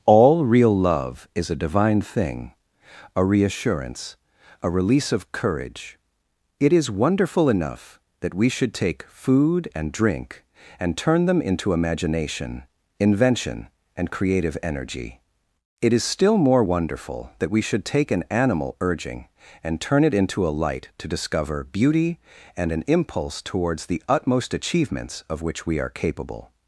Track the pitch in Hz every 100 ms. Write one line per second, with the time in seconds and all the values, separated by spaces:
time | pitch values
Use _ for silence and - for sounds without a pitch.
0 | - 107 127 170 131 123 117 98 90 78
1 | 64 65 - - 85 73 80 95 107 107
2 | 98 120 78 62 60 _ _ _ _ -
3 | - - 95 101 98 - 123 80 64 62
4 | - - _ _ - - 92 90 95 139
5 | - 110 - - 110 73 64 - - -
6 | _ _ _ _ _ _ 143 170 127 98
7 | 135 190 180 185 151 98 73 60 - -
8 | _ _ 87 87 123 - 127 - 92 78
9 | - - - 131 151 175 160 80 78 73
10 | 110 71 62 - _ _ - - 90 85
11 | - 170 175 180 95 90 104 85 82 82
12 | 85 80 76 - 64 62 - _ _ _
13 | 104 101 127 117 - 57 55 _ _ -
14 | 87 - 95 95 82 73 85 71 62 64
15 | 58 - _ _ _ _ _ _ 117 117
16 | - - 190 220 135 127 98 87 80 67
17 | - 60 62 _ 82 110 - 113 - 143
18 | 147 98 - 110 131 85 65 - 90 80
19 | 65 60 58 _ - - 80 80 - 139
20 | 156 101 95 - 87 76 78 67 - -
21 | 80 82 - 82 73 73 71 98 135 160
22 | 165 170 _ - - - 87 80 - 170
23 | 160 90 71 - - 98 85 82 - 82
24 | - 147 - 127 - 85 - 175 143 65
25 | 60 - - 78 80 - - 78 64 -
26 | 87 71 64 57 - _